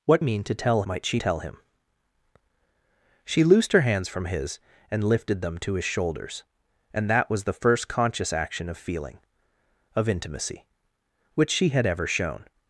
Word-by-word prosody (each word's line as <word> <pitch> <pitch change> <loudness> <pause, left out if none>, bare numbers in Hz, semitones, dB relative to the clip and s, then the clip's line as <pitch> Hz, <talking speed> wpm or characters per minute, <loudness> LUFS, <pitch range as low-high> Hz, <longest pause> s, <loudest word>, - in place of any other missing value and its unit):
What 160 +2 +6
mean 110 -10 -1
to - - -2
tell 115 -4 +2
might 90 -1 -6
she 120 - +1
tell - - -1
him? - - -11 1.7
She 160 - +3
loosed 190 +8 +7
her 200 - +9
hands 100 - +1
from 90 0 -6
his 90 +1 -5 0.3
and 105 0 -2
lifted 105 -3 +1
them 85 -2 -5
to 95 +2 -3
his 90 - -3
shoulders, 85 -5 -3 0.5
and 110 0 -2
that 115 +3 +4
was 105 -2 -1
the - - -2
first 120 0 +2
conscious 115 -6 0
action 80 +1 -3
of 85 - -8
feeling, - - -8 0.8
of 110 0 +1
intimacy, 85 -7 -4 0.7
which 155 0 +3
she 185 - +4
had 135 -5 +2
ever 85 -2 -1
shown. - - -2
105 Hz, 170 wpm, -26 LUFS, 90-120 Hz, 1.7 s, her